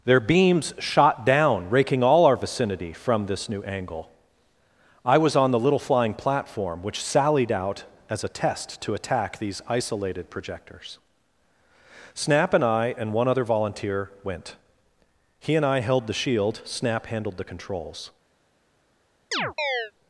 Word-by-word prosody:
Their 125 Hz, +1 st, +6 dB
beams 175 Hz, 0 st, +4 dB
shot -, -, +4 dB
down, 130 Hz, -, +4 dB
raking 135 Hz, +1 st, +3 dB
all 155 Hz, +7 st, +7 dB
our -, -, +7 dB
vicinity 95 Hz, -8 st, -4 dB
from 105 Hz, +5 st, -2 dB
this 100 Hz, -1 st, -5 dB
new 100 Hz, -3 st, -6 dB
angle. 90 Hz, -5 st, -9 dB, 1.0 s
I 155 Hz, -, +6 dB
was 155 Hz, -1 st, +2 dB
on 135 Hz, -2 st, +5 dB
the 120 Hz, -, +3 dB
little 140 Hz, +3 st, +2 dB
flying 115 Hz, -4 st, +1 dB
platform 130 Hz, -11 st, -4 dB
which 105 Hz, +2 st, -6 dB
sallied 140 Hz, -6 st, +2 dB
out 100 Hz, -2 st, -4 dB, 0.2 s
as -, -, -5 dB
a -, -, -4 dB
test -, -, -4 dB
to -, -, -4 dB
attack -, -, -3 dB
these 100 Hz, -4 st, -7 dB
isolated 110 Hz, -7 st, -4 dB
projectors. -, -, -13 dB, 1.2 s
Snap 150 Hz, 0 st, +2 dB
and -, -, +5 dB
I 115 Hz, +1 st, +1 dB
and 110 Hz, -2 st, -5 dB
one 120 Hz, +3 st, +1 dB
other 130 Hz, 0 st, +1 dB
volunteer 105 Hz, -3 st, -3 dB
went. 90 Hz, -6 st, -10 dB, 0.8 s
He 150 Hz, -, -1 dB
and 155 Hz, -3 st, +3 dB
I 135 Hz, -1 st, +2 dB
held 130 Hz, -2 st, 0 dB
the 105 Hz, -, -4 dB
shield; 110 Hz, -4 st, -1 dB
Snap 115 Hz, -3 st, -3 dB
handled 110 Hz, -4 st, -7 dB
the -, -, -8 dB
controls. -, -, -11 dB
115 Hz, 145 wpm, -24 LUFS, 100-135 Hz, 1.2 s, all